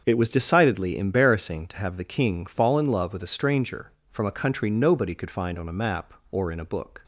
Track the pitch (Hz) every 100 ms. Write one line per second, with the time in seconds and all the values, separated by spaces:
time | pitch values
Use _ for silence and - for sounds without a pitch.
0 | - 117 113 135 - 170 151 95 92 67
1 | 98 120 131 107 - 80 85 - 95 90
2 | - - 123 90 101 - 117 147 147 101
3 | 87 95 - - 143 139 120 - - _
4 | _ - 101 - 135 131 104 107 147 156
5 | 92 87 92 - 90 87 82 90 113 85
6 | - - _ 92 90 82 80 101 - -